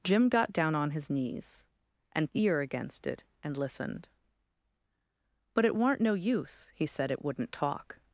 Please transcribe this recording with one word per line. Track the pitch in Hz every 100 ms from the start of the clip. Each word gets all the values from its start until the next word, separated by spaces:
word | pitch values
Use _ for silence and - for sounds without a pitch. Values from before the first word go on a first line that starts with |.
Jim | - 202 247
got | 233 -
down | - 160
on | 151 147
his | 151 143
knees, | 139 127 120 - - _ _ _ _ _
and | 160 156
ear | - 214 151
against | 139 123 120 - -
it | 123 _ _
and | 151 139
listened. | 139 - - - - _ _ _ _ _ _ _ _ _ _ _ _ _ _
But | -
it | 226 214
warn't | 247 285
no | 226
use; | 202 190 226 123 - -
he | _ 156
said | - 139
it | 135
wouldn't | 147 131 131
talk. | - 143 - - - _